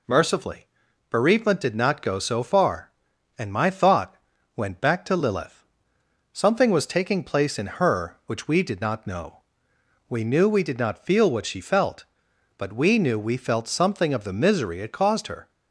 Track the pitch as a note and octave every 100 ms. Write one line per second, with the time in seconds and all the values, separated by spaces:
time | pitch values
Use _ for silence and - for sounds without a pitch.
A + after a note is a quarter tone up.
0 | - C3+ D#3+ G3 G2 - _ _ _ _
1 | _ A#2 C#3 A3+ A3 G3 C3+ G#2+ B2 -
2 | A2+ F#2+ - A#2 A#2+ G3 D#3+ F2 - _
3 | _ _ _ - G#2 G2+ E3+ F#3 F3+ E3
4 | F#2 _ _ _ _ - G2+ F2 C3+ F3+
5 | - F#3 C3+ F#2+ D2 _ _ _ _ _
6 | _ _ _ - G3 A3+ B3 E3+ - F3
7 | F#3 G3 - D3 D3 - G2+ - F3+ G2
8 | E2+ - - - - E3 D3 G2 A2 A2
9 | - F2+ D2 - _ _ _ _ _ _
10 | _ A#2+ A2 C#3+ G3+ G#3 D#3 A#2+ A#2 -
11 | - G3+ G3+ A2+ - F#2+ - G3 B2+ -
12 | - _ _ _ _ _ F#2+ G#2+ E3+ A#3
13 | D3+ A2 G#2+ B2+ - A2+ A2+ - F#3 G3
14 | E3 C3+ G2+ F#2+ E3+ G3+ G#2 E2+ G#2+ -
15 | G3 A3 - D2+ - _ _